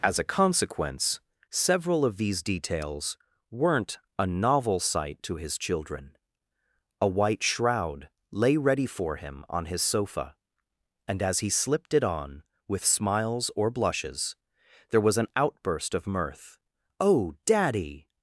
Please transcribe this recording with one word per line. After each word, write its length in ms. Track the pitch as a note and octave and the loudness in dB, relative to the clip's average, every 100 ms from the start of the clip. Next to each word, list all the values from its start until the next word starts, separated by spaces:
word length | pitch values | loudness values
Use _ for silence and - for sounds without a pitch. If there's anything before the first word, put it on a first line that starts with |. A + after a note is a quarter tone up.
As 140 | G2 F#2 | 2 0
a 60 | |
consequence, 960 | E2+ - F#3+ F3 F#2+ - D2+ C2+ - - _ _ _ | 0 2 4 4 0 -2 -4 -2 -4 -4 _ _ _
several 560 | - - F#3 E3+ E3 | -2 0 0 2 2
of 120 | C3+ G2 | 2 2
these 240 | G#2+ F2+ | 0 0
details 760 | G#2 F2+ - E2 D2 D2 - - _ _ _ | -2 -4 -2 -4 -4 -6 -8 -10 _ _ _
weren't 460 | A2+ E3+ C#3+ G2 - _ - | -2 2 2 -2 -10 _ -4
a 80 | |
novel 540 | F#2+ F2+ A2+ C#3+ A#2 F#2 | -2 2 2 2 2 0
sight 420 | - E2+ D2 - | 0 -2 -4 -8
to 120 | - | -8
his 220 | E2 D#2 - | -6 -6 -6
children. 600 | - E2+ D2+ C#2+ C#2 _ _ _ _ _ _ _ _ _ | -2 -4 -4 -10 -10 _ _ _ _ _ _ _ _ _
A 60 | G#2 | 0
white 360 | F#2 G#2 A2 | 4 2 2
shroud 680 | - - A#2+ A#2+ E2 C#2+ D2 _ _ | -2 0 0 0 -4 -6 -14 _ _
lay 260 | G2 A#2+ D3+ | 2 2 4
ready 280 | C3+ C3+ | 2 2
for 320 | B2+ - E2 D2+ | 0 -2 -4 -4
him 280 | D2 C#2 - | -8 -12 -6
on 160 | E2+ | -6
his 160 | E2 F2 | -4 -2
sofa, 540 | - A2 G2+ - C2+ _ _ _ _ _ _ _ - | 0 0 -2 -6 -8 _ _ _ _ _ _ _ -6
and 140 | G2 | -2
as 180 | F#2+ F#2 | 0 0
he 100 | G#2 | 0
slipped 440 | - - D#3 _ | -2 0 -2 _
it 100 | D3+ | 2
on, 400 | A2+ E2 C#2+ C#2 _ _ - | 2 -2 -6 -14 _ _ -4
with 180 | G2 | -2
smiles 680 | - - G#2 G#2 A2 A#2+ A#2 | 0 2 2 2 0 -2 -4
or 140 | - G#2+ | 0 0
blushes, 680 | B2 G2 - C#2 C#2 - - _ _ _ - _ | 2 0 0 -8 -6 -8 -8 _ _ _ -20 _
there 100 | A2+ | 4
was 160 | G#2+ G#2+ | 4 2
an 100 | A2+ | 0
outburst 580 | B2+ C#3+ _ G2 D#2 - | 0 0 _ -4 -2 -2
of 140 | F#2 G2+ | -4 -2
mirth 500 | F#2+ D2+ - - - _ _ _ _ | -2 -2 -6 -20 -20 _ _ _ _
"Oh, 360 | G3 D#3+ F2 D2+ | 4 4 2 -4
daddy!" 640 | - A3 F3 G#2+ D2+ C#2+ _ _ | 2 2 2 0 -4 -10 _ _